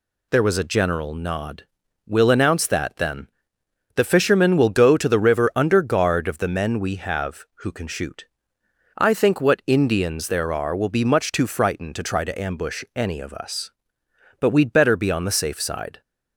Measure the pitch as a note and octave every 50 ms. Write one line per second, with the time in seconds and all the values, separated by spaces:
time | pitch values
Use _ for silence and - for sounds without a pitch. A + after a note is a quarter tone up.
0 | _ _ _ _ _ _ - B2+ G#2+ G#2 F2+ F#2 E2+ D#2+ - A2 F#2+ F2+ E2+ D#2+
1 | D#2 D2 D#2 E2 E2+ F2 E2 D#2 D2 D2 C#2+ - _ _ _ _ _ _ _ _
2 | _ - G#2 A2+ A2+ A#2 B2+ B2 C#3 D3 E3 D#3+ - - - E2 C#2+ - _ -
3 | E2+ D2+ C#2+ C#2 C#2 _ _ _ _ _ _ _ _ _ _ _ _ _ _ -
4 | A#2+ - - F3+ - - G#3 F#3+ F3+ F3+ F#3 D#3+ B2 A2 G2 A#2+ A#2+ B2+ D3+ D#3
5 | - C3 A#2 G#2+ G#2 A#2 A#2 A#2 A#2+ - _ B2+ C#3+ D#3+ F#3+ G3 E3 A#2 A#2+ G2
6 | F2+ F2+ E2+ F2 E2 F2+ D2+ - F#2+ F2+ F2+ F#2+ G2+ A2 A#2 A2 G2 F#2+ F#2+ F2+
7 | - F#2 E2 D2+ C#2+ C#2 - - - _ _ _ - G2 - - E2+ D#2+ - -
8 | F#2 C#2 - - - _ _ _ _ _ _ _ _ _ _ _ _ _ _ -
9 | - A3 A3 - - G3+ F#3 - C3+ C#3 - - _ - C3 C#3 C#3+ B2 A2+ G2
10 | F2+ E2+ D#2+ D#2+ D#2+ - F#2+ F2 E2 E2 D#2+ D2+ D2 D2 E2+ F#2+ G#2+ G2+ G2+ A#2
11 | A#2 A#2+ C#3 D#3 - - - - C3 A2 - - A2+ G2+ - - E2+ D#2 D2 -
12 | F2+ - - D#2+ E2 - - - G2 F#2+ F2+ D#2+ E2+ D2 - - - _ _ B2+
13 | A#2 G2 E2 C#2+ C#2 C#2 - - - - - - - - _ _ _ _ _ _
14 | _ _ _ _ _ _ _ _ - A#2+ G#2+ D3+ D3 A#2 _ D#3+ D3 B2 A2+ F2
15 | G2+ F#2+ F2 E2 F2 G2 G2 - - D2+ C#2+ - - - D2+ - G1+ G1+ - -
16 | _ _ _ _ _ _ _